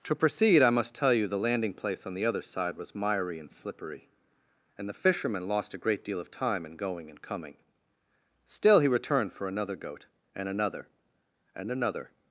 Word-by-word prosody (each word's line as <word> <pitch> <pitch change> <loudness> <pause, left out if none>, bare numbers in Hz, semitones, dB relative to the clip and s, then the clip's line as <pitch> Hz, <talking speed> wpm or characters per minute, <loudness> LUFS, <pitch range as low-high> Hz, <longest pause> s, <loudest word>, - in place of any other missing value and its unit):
To 155 - 0
proceed, 160 +1 +6
I 120 - +8
must 120 0 0
tell 135 -1 +4
you 110 -3 +2
the 100 - -2
landing 115 -1 0
place 95 0 -5
on 95 - -7
the 100 +4 -2
other 115 - 0
side 90 -1 -4
was - - -12
miry 100 -4 -1
and 75 -2 -14
slippery, - - -11 0.7
and 100 0 -8
the 100 - -8
fisherman 110 - +1
lost 105 0 -2
a - - -12
great 105 -3 0
deal 100 -3 -4
of 85 - -11
time 85 - -2
in 80 +1 -14
going 85 -3 -6
and 75 - -21
coming; - - -9 0.9
still 210 -1 +6
he 145 - +4
returned 125 -3 +1
for 100 - -6
another 100 0 -3
goat, - - -12 0.3
and 95 0 -5
another, 100 0 -3 0.7
and 100 +5 -7
another." 120 -4 -2
105 Hz, 195 wpm, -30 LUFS, 95-120 Hz, 0.9 s, I